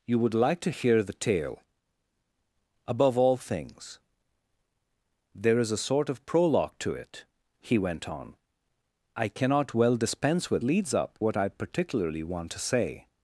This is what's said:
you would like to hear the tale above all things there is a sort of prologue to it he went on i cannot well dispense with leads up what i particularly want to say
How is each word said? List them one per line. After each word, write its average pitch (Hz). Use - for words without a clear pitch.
you 120
would 113
like 123
to 180
hear 117
the 95
tale 78
above 123
all 127
things -
there 113
is 110
a 107
sort 143
of 127
prologue 139
to 78
it -
he -
went 87
on 67
i 113
cannot 135
well 120
dispense 139
with 95
leads 120
up 82
what 107
i 98
particularly 90
want 85
to -
say 98